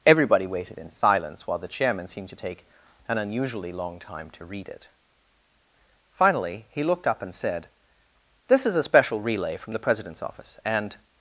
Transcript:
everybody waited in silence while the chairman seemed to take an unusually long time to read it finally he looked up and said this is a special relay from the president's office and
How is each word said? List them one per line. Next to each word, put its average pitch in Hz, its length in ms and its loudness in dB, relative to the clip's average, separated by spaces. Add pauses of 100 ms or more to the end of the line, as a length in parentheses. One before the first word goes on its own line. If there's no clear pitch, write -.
everybody 113 420 6
waited 90 320 -6
in 80 100 -14
silence 90 560 0
while 87 140 -4
the 87 80 -10
chairman 101 400 -2
seemed 95 220 -12
to - 60 -14
take 92 320 -10 (440)
an 113 80 0
unusually 107 560 -4
long 87 260 -8
time 80 320 -12
to - 140 -18
read 98 240 -12
it - 200 -18 (1200)
finally 113 600 2
he 143 120 -2
looked 175 240 0
up 113 140 0
and 92 140 -10
said 87 320 -4 (800)
this 262 180 6
is 196 120 2
a 151 60 4
special 127 380 4
relay 98 360 -2
from 110 180 -10
the 110 60 -4
president's 104 420 -2
office - 420 -10
and 107 340 -2 (240)